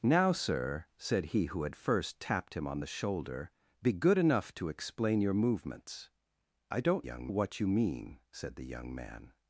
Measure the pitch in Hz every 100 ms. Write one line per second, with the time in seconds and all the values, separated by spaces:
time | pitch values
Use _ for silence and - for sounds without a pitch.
0 | 117 165 190 175 - 71 64 73 - _
1 | - 104 82 110 78 85 76 - - 107
2 | - - - 101 - 85 71 71 71 -
3 | 104 92 67 64 76 _ _ _ 123 92
4 | 165 190 165 117 - - 85 - - -
5 | 110 107 101 98 117 110 - 58 - -
6 | - _ _ _ _ _ _ 113 143 185
7 | - 60 - 98 101 - 98 104 104 62
8 | 53 - _ - 67 62 64 60 62 64
9 | 55 55 58 _